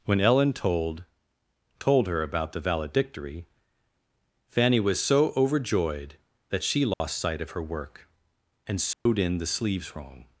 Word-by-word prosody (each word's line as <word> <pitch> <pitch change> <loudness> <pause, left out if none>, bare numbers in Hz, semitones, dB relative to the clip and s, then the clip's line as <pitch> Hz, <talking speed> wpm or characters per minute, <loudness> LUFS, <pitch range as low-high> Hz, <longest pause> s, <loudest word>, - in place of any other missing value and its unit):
When 100 -1 +2
Ellen 130 +7 +5
told 80 -4 -2 0.8
told 135 -3 +4
her 85 -3 -1
about 80 +1 -4
the - - -5
valedictory, 85 - -3 1.0
Fanny 120 0 +4
was 100 -3 +1
so 145 +2 +4
overjoyed 90 - 0 0.3
that - - -2
she 145 -1 +2
lost 95 -7 -2
sight - - -3
of - - -7
her 85 - -6
work, 80 -3 -10 0.6
and 100 -3 -3
sewed 115 +6 +1
in 90 -2 0
the 85 - -5
sleeves 95 0 -2
wrong. 65 -4 -15
90 Hz, 145 wpm, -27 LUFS, 80-120 Hz, 1.0 s, Ellen